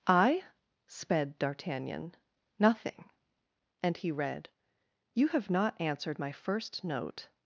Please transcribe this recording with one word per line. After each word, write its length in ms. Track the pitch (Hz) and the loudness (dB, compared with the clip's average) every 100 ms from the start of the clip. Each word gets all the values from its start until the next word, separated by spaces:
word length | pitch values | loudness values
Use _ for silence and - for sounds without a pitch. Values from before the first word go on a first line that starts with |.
| - | 6
"I?" 360 | 180 214 359 - _ _ _ _ | 6 6 2 -4 _ _ _ _
sped 500 | - - 165 143 - | -18 -2 0 0 -2
D'Artagnan; 760 | 143 143 185 131 131 - 160 - _ _ _ _ | -4 -4 -6 -6 -6 -8 -10 -16 _ _ _ _
"nothing," 520 | 214 226 - - - _ _ _ _ _ _ _ | 4 4 -6 -12 -20 _ _ _ _ _ _ _
and 140 | 180 170 | -2 0
he 140 | 175 | -4
read, 380 | 143 139 135 - _ _ _ _ _ _ | -2 -4 -6 -12 _ _ _ _ _ _
"You 140 | 226 302 | 0 2
have 200 | 311 196 | 2 0
not 300 | 180 214 - | 0 0 0
answered 400 | 160 143 160 151 | -2 -2 -4 -4
my 120 | 143 | -6
first 520 | - - 208 - - | -6 -4 -4 -4 -8
note. 440 | 175 135 80 - - _ | -4 -2 -4 -8 -18 _